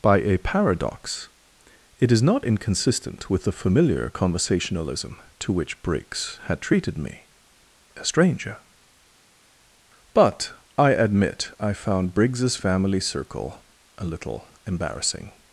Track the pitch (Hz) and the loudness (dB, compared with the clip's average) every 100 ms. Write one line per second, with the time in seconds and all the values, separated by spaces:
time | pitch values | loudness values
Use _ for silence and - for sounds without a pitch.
0 | 110 98 - 92 - 190 196 90 65 - | 6 4 4 0 0 2 2 2 -2 -6
1 | - - - _ _ _ - _ _ _ | -12 -12 -14 _ _ _ -20 _ _ _
2 | 123 117 135 269 - 107 - 92 - 120 | 4 6 4 2 2 0 0 0 0 0
3 | - - - 95 - - 95 104 170 71 | -6 -12 -2 0 0 -2 2 4 4 2
4 | 58 - 92 85 - 92 - 87 80 - | -4 -2 0 0 0 0 0 -4 -4 -8
5 | - - - _ - 90 73 - - 73 | -10 -16 -20 _ -2 -2 -2 -6 -4 -4
6 | - - - - - 85 - 196 - 80 | -4 -10 -10 -10 -6 -6 0 0 0 -8
7 | 64 - _ _ _ _ _ _ _ - | -10 -12 _ _ _ _ _ _ _ -8
8 | - - 175 131 113 110 _ _ _ _ | -2 2 2 2 -8 -12 _ _ _ _
9 | _ _ _ _ _ _ _ _ _ _ | _ _ _ _ _ _ _ _ _ _
10 | _ - 143 - - - _ - 139 113 | _ 4 4 2 -12 -14 _ 2 4 4
11 | 113 101 98 - - - 107 101 - 95 | 4 4 2 -2 -12 -6 -4 -4 -2 0
12 | 90 95 120 123 127 - 98 92 98 95 | 0 2 2 2 -2 0 0 0 2 0
13 | - - 65 - 58 - _ _ _ - | -2 -6 -8 -8 -10 -12 _ _ _ -10
14 | 87 80 - 55 - _ - 87 85 58 | -8 -8 -8 -10 -14 _ -8 -4 -4 -6
15 | - - 101 - _ | -8 -8 -16 -20 _